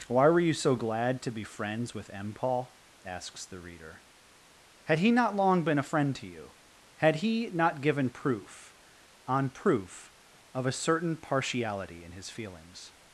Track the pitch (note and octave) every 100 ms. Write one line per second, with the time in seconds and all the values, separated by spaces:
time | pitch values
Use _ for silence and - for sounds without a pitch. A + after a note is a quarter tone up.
0 | - B2 D3 E3+ E3+ D3 D3 B2 A2+ A2
1 | A#2+ C3 - A2+ G2+ - G#2 G#2+ A#2+ G#2+
2 | - G2 G#2 G#2 C3 B2 B2 - - -
3 | F#2+ F2+ - - - F#2 F2 E2+ D#2+ F#2
4 | - - - - - - - - - D#3+
5 | G#3 A#3+ A#3 G3+ F#3+ F#3 D#3+ D3 C3+ D#3
6 | C#3+ B2+ F#2+ E2 C#2+ - - - - -
7 | D#3 D3+ A3 A3+ A3+ E3+ E3 D#3 C#3+ C#3
8 | B2+ - D3 A2 - - - - - -
9 | - - - C3 C3+ - - B2 F2+ -
10 | - - - - - C3 B2+ - - E3
11 | E3+ D#3+ - C3+ - B2 A2+ G2+ F2+ E2+
12 | E2+ F2+ F#2 - G#2+ E2+ E2 F2 - -
13 | -